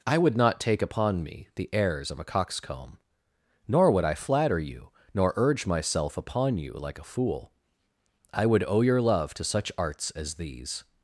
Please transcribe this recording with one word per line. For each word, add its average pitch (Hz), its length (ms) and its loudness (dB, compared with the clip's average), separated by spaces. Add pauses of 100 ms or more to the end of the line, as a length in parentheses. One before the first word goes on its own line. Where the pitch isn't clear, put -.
I 143 120 2
would 165 180 4
not 117 240 4
take 110 220 2
upon 101 420 0
me 73 320 -10
the - 180 -6
airs 85 380 0
of 71 100 -8
a 76 40 -8
coxcomb, - 760 -6 (680)
nor 156 240 6
would 92 120 4
I 76 100 2
flatter 135 440 2
you, 65 320 -8 (240)
nor 92 220 2
urge 127 300 2
myself 80 500 -2
upon 127 420 -2
you 69 160 -8
like 73 240 -10
a 80 60 -16
fool; 90 480 -4 (800)
I 107 140 0
would 110 180 4
owe 104 180 2
your 127 200 4
love 92 340 2
to - 80 -8
such - 340 -4
arts 78 340 -4
as 78 240 -8
these! 67 480 -10 (200)